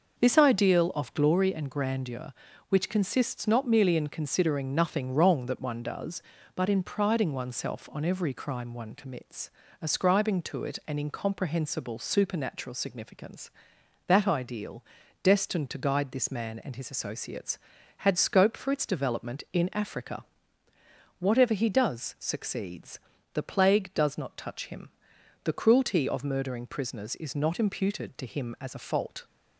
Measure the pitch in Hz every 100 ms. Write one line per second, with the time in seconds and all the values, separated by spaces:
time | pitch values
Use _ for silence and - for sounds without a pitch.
0 | _ _ 247 - 294 196 196 180 170 151
1 | 127 - 147 180 190 156 143 143 131 135
2 | 127 117 - - - - _ 190 - 214
3 | 196 254 240 - - 226 277 226 190 165
4 | 151 - 147 - 165 143 135 143 170 143
5 | 127 131 185 151 123 123 131 117 117 87
6 | 95 - - - - - 185 196 185 -
7 | 208 226 180 135 127 120 131 - - 147
8 | 160 185 165 123 - 123 120 120 110 -
9 | 131 127 - - - _ _ _ 160 -
10 | 185 196 214 185 - 131 113 - - 147
11 | 147 - 202 196 165 165 151 - 123 113
12 | - - 196 165 131 - - 123 131 120
13 | 107 - - - - _ _ _ _ _
14 | - 190 190 143 120 117 90 101 _ -
15 | _ _ 185 202 - 170 139 135 139 139
16 | 143 135 - 127 113 110 143 120 131 -
17 | 101 113 - - - - _ - - _
18 | 202 180 - 196 208 - - 277 - 156
19 | 135 117 120 131 - 170 170 208 208 -
20 | - - - _ _ _ _ _ _ -
21 | _ _ 180 226 247 202 220 247 226 120
22 | - - - - - 123 95 87 - -
23 | _ _ _ - - - 190 208 190 -
24 | 147 - 135 - - - - - - _
25 | _ _ _ _ - - - 254 254 170
26 | 135 127 139 135 135 123 120 - 127 113
27 | 107 - 147 143 151 175 208 - 196 -
28 | 107 - 123 147 120 - 131 131 - 151
29 | 98 - - _ _